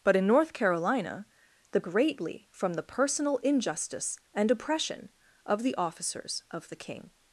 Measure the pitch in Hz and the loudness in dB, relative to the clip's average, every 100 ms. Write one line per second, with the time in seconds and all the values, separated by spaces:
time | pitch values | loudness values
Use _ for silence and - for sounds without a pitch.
0 | - 190 190 254 320 - 208 170 175 170 | 4 4 6 4 4 0 2 2 0 0
1 | 170 - 208 _ _ _ _ 202 180 185 | -2 -8 -14 _ _ _ _ -2 2 2
2 | 311 - 170 - _ - 185 165 - - | 2 0 -8 -10 _ -4 -2 -2 -6 0
3 | 277 - 285 277 262 285 202 156 - - | 0 2 0 0 2 2 0 -4 -8 -6
4 | - - _ 208 214 233 - 311 - - | -8 -8 _ 0 2 2 0 -2 -2 -8
5 | - _ _ _ - 208 247 - 175 - | -14 _ _ _ -4 -2 0 -2 -4 -4
6 | 170 - - - _ 170 - 156 - - | -8 -8 -8 -10 _ -12 -12 -14 -12 -12
7 | - _ _ | -14 _ _